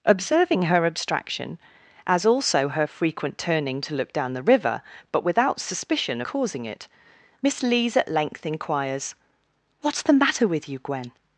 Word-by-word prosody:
Observing 215 Hz, -, +4 dB
her 175 Hz, 0 st, +4 dB
abstraction, 170 Hz, 0 st, -3 dB, 0.5 s
as 180 Hz, +2 st, +2 dB
also 225 Hz, -, +4 dB
her 150 Hz, +1 st, 0 dB
frequent 155 Hz, -2 st, -3 dB
turning 145 Hz, -6 st, -1 dB
to 150 Hz, -, -6 dB
look 130 Hz, -3 st, -3 dB
down 125 Hz, -, -3 dB
the 130 Hz, -, -6 dB
river 260 Hz, -, +3 dB, 0.3 s
but -, -, 0 dB
without 230 Hz, +10 st, +2 dB
suspicion 300 Hz, -, -2 dB
causing 190 Hz, -, -3 dB
it 110 Hz, -, -10 dB, 0.6 s
Miss 280 Hz, -1 st, 0 dB
Lees 240 Hz, -1 st, +2 dB
at -, -, +3 dB
length 155 Hz, +1 st, -2 dB
inquires, 140 Hz, -4 st, -3 dB, 0.7 s
"What's 295 Hz, -1 st, -1 dB
the 310 Hz, -, +4 dB
matter 275 Hz, -4 st, +5 dB
with 155 Hz, -6 st, -3 dB
you, 135 Hz, -1 st, -7 dB
Gwen?" 130 Hz, -2 st, -7 dB
165 Hz, 155 wpm, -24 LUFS, -, 0.7 s, matter